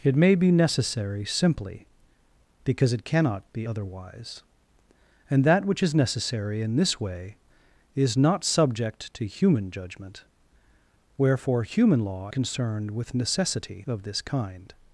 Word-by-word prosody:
It 140 -2 +3
may 180 +6 +7
be 185 -1 +4
necessary 110 - +1
simply, 105 - -1 0.8
because 130 -1 +1
it 120 -2 -4
cannot 145 -12 +1
be 115 -1 -7
otherwise: 100 -1 -10 0.9
and 135 -1 +4
that 170 +7 +5
which 195 0 -1
is 175 -5 +2
necessary 110 -6 -1
in 110 +3 -2
this 180 -6 +2
way, 95 -1 -9 0.6
is 135 -4 +1
not 155 +8 +3
subject 120 -8 0
to 115 - -6
human 100 - +1
judgment, 95 +1 -13 0.9
wherefore 135 -3 +1
human 170 - +3
law 95 0 -8
concerned 110 -4 -4
with 120 +4 -7
necessity 125 - -2
of 115 -6 -5
this 105 0 -4
kind. 100 -9 -7
120 Hz, 135 wpm, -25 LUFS, 105-145 Hz, 0.9 s, may